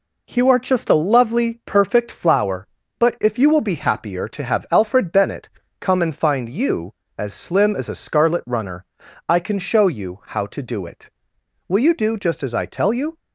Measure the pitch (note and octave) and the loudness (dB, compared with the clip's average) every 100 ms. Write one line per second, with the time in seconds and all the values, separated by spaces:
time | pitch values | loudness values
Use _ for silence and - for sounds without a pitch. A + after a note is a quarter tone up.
0 | _ _ _ A#3+ B3+ B3 - C4 - D#3+ | _ _ _ 0 2 2 2 -2 2 2
1 | F3 A#3 A#3 A#3 A#3 A3+ - G3+ G3 A#3+ | 4 4 4 0 -2 -4 0 0 4 0
2 | A#3+ - E3+ C3+ G2+ F#2 - _ _ _ | 0 -2 2 2 0 -4 -8 _ _ _
3 | A#3+ - G#3+ A#3+ D4 D4+ G#3 D#3+ C3 G#2+ | 0 2 -2 2 2 2 0 -2 -2 -2
4 | G#2 F#2 G#2 - B2 A2 - F3 A3 B3+ | -4 -6 -6 -6 -2 -2 2 2 4 0
5 | F3+ F#3+ D#3 F2 - _ _ _ - F#3 | 2 0 0 -4 -12 _ _ _ -2 0
6 | E3+ D3 D#3 C#3 A#2 C#3 C4+ G2+ F2 _ | 0 0 0 0 -4 -4 -2 -2 -6 _
7 | _ - G#2 - - F#3 G#3 G#3 A#2+ F#2 | _ -8 -8 -8 -4 0 2 0 -6 -8
8 | - D3+ D#3+ E3+ - A#2+ G2 F2+ _ _ | -2 0 2 -2 -4 -4 -4 -10 _ _
9 | - - - F3 F3+ G3+ - A3 G3 A#2 | -20 -12 -2 -2 0 -4 0 2 2 0
10 | F#2 F#2 - A2 G#2 - B2+ A2 E2+ - | -8 -10 -8 -6 -4 -8 -6 -6 -6 -12
11 | - _ _ _ _ _ _ G3 C#4+ E4 | -20 _ _ _ _ _ _ 0 2 2
12 | A3 A3+ E3+ D#3 B2+ A2 F2+ - D#3+ A#3+ | -2 0 -2 -2 -4 -4 -4 -2 -2 0
13 | D4+ - _ | -6 -8 _